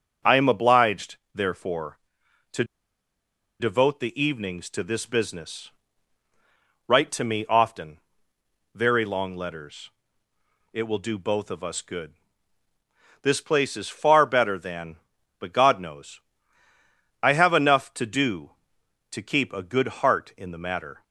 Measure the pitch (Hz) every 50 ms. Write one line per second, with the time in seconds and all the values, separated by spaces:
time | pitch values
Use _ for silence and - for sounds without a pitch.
0 | _ _ _ _ _ 107 123 135 139 135 113 95 117 120 123 123 120 110 101 90
1 | - - - _ _ _ _ 101 101 92 85 - - 98 87 82 78 76 - _
2 | _ _ _ _ _ _ _ _ _ _ - - 120 - _ _ _ _ _ _
3 | _ _ _ _ _ _ _ _ _ _ _ _ 120 113 90 123 131 143 143 _
4 | 127 113 - 143 143 151 143 117 101 92 90 87 85 - - 104 92 87 113 110
5 | - _ - 117 104 - - 85 78 - - - - - _ _ _ _ _ _
6 | _ _ _ _ _ _ _ _ _ _ _ _ _ _ _ _ _ - 123 135
7 | 156 - - - 123 117 110 107 107 - 110 113 113 - - - 82 78 76 _
8 | _ _ _ _ _ _ _ _ _ _ _ _ _ _ _ 101 113 123 120 117
9 | 110 101 98 95 95 95 90 90 90 87 82 80 76 73 - - - - _ _
10 | _ _ _ _ _ _ _ _ _ _ _ _ _ _ - 113 113 110 107 101
11 | 92 117 110 98 85 110 104 104 101 - 95 80 90 85 82 - - - 92 87
12 | 80 76 _ _ _ _ _ _ _ _ _ _ _ _ _ _ _ _ _ _
13 | _ _ _ _ _ 139 139 - _ - 160 143 139 123 - 110 95 - - -
14 | - 151 156 156 147 123 127 123 117 104 98 90 80 92 87 85 85 82 80 _
15 | _ _ _ _ _ _ _ _ 104 90 85 123 131 139 123 92 90 80 73 71
16 | 69 - - _ _ _ _ _ _ _ _ _ _ _ _ _ _ _ _ _
17 | _ _ _ _ - 131 143 151 180 175 165 156 143 147 139 131 - - _ -
18 | 127 110 104 135 139 127 98 82 73 71 _ _ _ _ _ _ _ _ _ _
19 | _ _ - 117 104 - - 143 123 - - 98 92 87 110 131 131 113 - -
20 | - 135 113 85 - - _ - 98 90 85 82 85 90 92 87 78 73 67 -
21 | _ _